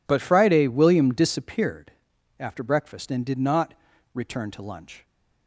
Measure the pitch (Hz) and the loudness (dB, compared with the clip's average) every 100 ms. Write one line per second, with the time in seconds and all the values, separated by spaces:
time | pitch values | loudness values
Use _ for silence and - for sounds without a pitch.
0 | - 139 - 180 214 160 139 120 160 180 | -2 -2 2 4 6 4 2 4 4 6
1 | 135 117 160 - - - 175 78 - _ | 2 2 -2 -2 -8 -6 -6 -6 -20 _
2 | _ _ _ _ 123 - 117 147 - 90 | _ _ _ _ -12 -10 -2 -2 -2 -18
3 | - 127 123 131 135 160 160 _ _ _ | -8 -6 -4 -4 0 0 -2 _ _ _
4 | _ 127 117 131 104 - 101 87 87 - | _ -10 -8 -8 -8 -10 -12 -14 -16 -20
5 | _ _ _ _ | _ _ _ _